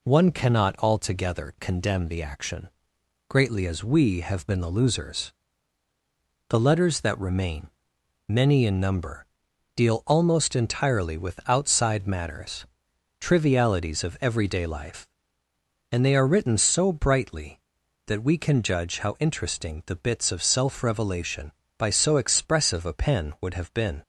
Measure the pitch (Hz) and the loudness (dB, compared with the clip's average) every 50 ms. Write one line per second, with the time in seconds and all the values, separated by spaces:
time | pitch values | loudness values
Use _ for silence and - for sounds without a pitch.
0 | _ 117 135 156 185 180 - - - 123 120 113 101 95 - - - 110 110 104 | _ 4 6 6 6 6 4 2 2 4 4 4 4 2 0 0 2 2 2 2
1 | - - 95 95 95 90 87 - 71 71 - _ - - 92 90 92 104 98 92 | 0 -4 -4 -2 -4 -4 -4 -6 -8 -10 -12 _ -4 -4 -2 0 0 0 0 0
2 | 87 82 85 82 80 73 71 - - - - 80 90 - _ _ _ _ _ _ | -2 -4 -4 -6 -6 -8 -10 -10 -8 -8 -8 -10 -10 -16 _ _ _ _ _ _
3 | _ _ _ _ _ _ - 135 139 117 113 98 92 87 80 82 101 110 143 165 | _ _ _ _ _ _ 2 2 2 2 0 -4 -2 -2 -4 -6 -2 2 4 4
4 | 147 107 92 87 82 - 98 95 - - 101 92 87 85 87 107 131 123 - - | 4 4 2 -2 -2 -4 -4 -4 -2 -2 -2 -2 -2 -2 0 2 2 2 2 -2
5 | 71 67 - - - - _ _ _ _ _ _ _ _ _ _ _ _ _ _ | -6 -8 -10 -10 -10 -10 _ _ _ _ _ _ _ _ _ _ _ _ _ _
6 | _ _ _ _ _ _ _ _ _ _ - 113 117 139 160 170 180 175 147 - | _ _ _ _ _ _ _ _ _ _ 0 2 4 4 4 4 2 0 0 0
7 | - 110 - 117 98 92 90 92 95 87 80 78 - - _ _ _ _ _ _ | -2 -2 -2 -2 -4 -2 0 0 -2 -2 -4 -8 -10 -16 _ _ _ _ _ _
8 | _ _ _ _ _ - 104 127 131 143 147 135 120 107 98 92 95 95 95 92 | _ _ _ _ _ -2 2 4 4 6 6 4 4 4 2 2 2 0 0 -2
9 | 78 78 - - - _ _ _ _ _ _ _ _ _ _ - 120 113 113 - | -4 -6 -12 -14 -20 _ _ _ _ _ _ _ _ _ _ 0 2 2 2 0
10 | _ - 147 160 175 170 165 160 - - - 131 117 - - - - 139 127 104 | _ 0 2 2 4 2 2 2 0 0 0 0 -2 -2 -2 -2 0 0 2 0
11 | 90 82 80 80 90 92 - - - - 123 135 147 - - - 123 113 107 104 | 0 -2 -4 -6 -6 -8 -8 -6 -2 0 0 0 2 0 0 0 2 0 0 -2
12 | 98 98 95 90 85 80 78 - - - - - - _ _ _ _ _ _ _ | -2 -2 -4 -4 -4 -6 -8 -12 -12 -12 -12 -14 -14 _ _ _ _ _ _ _
13 | _ _ _ _ - - 175 175 156 147 131 123 120 117 98 87 85 80 78 - | _ _ _ _ 0 2 2 4 4 4 4 4 4 2 2 0 -2 -4 -6 -6
14 | - 90 101 - 139 123 110 117 104 92 98 92 85 82 78 73 73 82 - - | -6 -6 -6 -4 -4 -2 0 0 -2 0 -2 -4 -4 -4 -6 -8 -10 -14 -16 -18
15 | - _ _ _ _ _ _ _ _ _ _ _ _ _ _ _ _ _ - 120 | -20 _ _ _ _ _ _ _ _ _ _ _ _ _ _ _ _ _ 0 2
16 | 127 135 139 135 135 135 170 214 - 127 113 104 - - - 165 185 196 175 147 | 2 4 4 4 4 4 4 2 4 2 2 2 2 2 2 2 2 0 0 0
17 | - 139 135 135 120 - - 78 76 73 - _ _ _ _ _ _ _ _ _ | 2 2 2 2 0 -4 -10 -12 -12 -12 -16 _ _ _ _ _ _ _ _ _
18 | _ - 107 104 113 139 170 156 - - 147 127 101 - 95 85 85 90 - - | _ -4 -4 0 2 0 0 2 2 2 2 2 2 0 -2 -2 -2 -4 -6 -4
19 | - 104 - _ 147 165 - - - 87 - - - 82 78 80 - - 95 - | -4 -6 -2 _ -2 -2 -2 -2 -6 -6 -6 -6 -8 -8 -8 -10 -8 -8 -10 -4
20 | - 120 117 - - - 95 87 - - - 127 131 139 - - - 120 110 107 | -2 -4 -4 -2 -2 -4 -4 -2 0 0 2 2 0 -2 -2 -2 -2 -2 -2 -2
21 | 113 98 92 87 82 - - - 78 80 _ _ _ _ _ _ 117 107 101 - | -2 -4 -4 -4 -6 -6 -8 -10 -10 -16 _ _ _ _ _ _ -2 0 0 2
22 | - 156 151 143 117 - - - - - 160 156 151 - 95 85 87 85 78 - | 2 4 2 2 2 2 0 0 2 0 0 0 2 0 -2 -2 -4 -6 -4 -2
23 | - 151 143 98 78 73 73 _ - 92 85 90 85 - _ 113 113 98 - 73 | 0 0 0 0 -2 -6 -8 _ -8 -6 -6 -6 -8 -6 _ -2 -2 -2 -4 -6
24 | - | -10